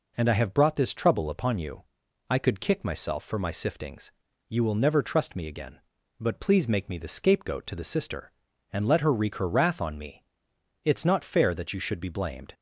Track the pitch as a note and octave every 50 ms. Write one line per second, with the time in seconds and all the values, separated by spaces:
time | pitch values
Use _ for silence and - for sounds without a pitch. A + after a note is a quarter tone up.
0 | _ _ _ - A#2 A#2 A2 G2 A#2+ G2 - C#3+ C#3+ D#3 - - C3 - - -
1 | - F3+ B2 G#2 D#2+ D2+ D2 - - B2+ A#2+ F#2 D#2+ D2 B1+ - - _ _ _
2 | _ _ _ _ _ _ B2+ C3 - B2+ G2+ - - - G3 G3 - F#2+ D#2 -
3 | - - D2 D2+ - - - G#2 F#2 E2+ D#2+ - - G2+ - - - C#2+ D2 D#2+
4 | - - _ _ _ _ _ _ _ _ A2 A#2 A#2 A2 G#2 G#2+ B2 D3+ D3+ D3+
5 | B2+ - - D#3+ - - - F#2 E2 D#2 D2 D2+ C#2+ B1+ - _ _ _ _ _
6 | _ _ _ _ A2 A#2 - _ - - G3+ G3 C#3+ A2+ G#2+ G2+ - - F#2 D#2+
7 | D2+ - - - - F#3 G3 F#3+ - - C#2+ C2 - - - E2+ E2 - - -
8 | - - - - - - _ _ _ _ _ _ _ _ - G2+ G#2 A2+ D3+ -
9 | C#3+ D#3 C3 G#2 G#2+ G#2 - - G2 F2 F2 B2 D#3 F3 - - F2 D#2 D2+ D2
10 | D2+ C#2+ - - _ _ _ _ _ _ _ _ _ _ _ _ _ D#3 D3 -
11 | - E3 F#3+ - - - - F3+ C3+ F#2 E2+ D#2+ E2+ - - F#2+ - - G#2 F2
12 | F2+ F2+ D#2+ G2 F#2+ D#2+ C2 B1+ C#2 - - _